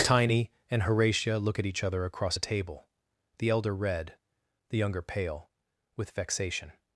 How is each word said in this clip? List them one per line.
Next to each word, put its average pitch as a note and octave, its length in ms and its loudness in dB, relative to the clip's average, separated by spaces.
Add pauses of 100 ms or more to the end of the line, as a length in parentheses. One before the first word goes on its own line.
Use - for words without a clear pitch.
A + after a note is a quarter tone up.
Tiny A#2+ 480 4 (180)
and A#2 140 2
Horatia A2 540 2
look G#2 220 -2
at G#2 60 -2
each G2 180 -4
other F#2 220 -2
across F#2 320 -2
a F#2 60 -4
table, F2+ 460 -4 (540)
the A2+ 100 0
elder A2 260 0
red, F#2+ 400 -2 (540)
the A#2 80 -2
younger G2+ 260 0
pale, E2 460 -4 (480)
with G#2+ 140 -6
vexation. F2 640 -4 (240)